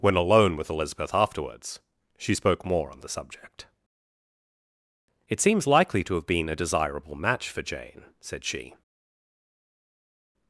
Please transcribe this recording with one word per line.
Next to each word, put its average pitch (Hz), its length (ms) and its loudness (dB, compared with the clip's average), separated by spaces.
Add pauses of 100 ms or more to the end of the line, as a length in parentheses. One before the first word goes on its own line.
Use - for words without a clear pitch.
When 101 140 4
alone 90 420 6
with 80 140 -6
Elizabeth 78 420 -4
afterwards, 73 680 -2 (380)
she - 160 -4
spoke 92 320 0
more 85 260 -2
on 64 100 -20
the - 80 -16
subject. - 580 -14 (1600)
"It - 140 -2
seems 202 240 4
likely 139 380 4
to 95 100 -2
have 85 120 -2
been 82 220 0
a 80 80 -2
desirable 73 600 -2
match 104 340 -4
for 80 120 -8
Jane," 62 440 -12 (120)
said - 240 -12
she. - 340 -10 (1700)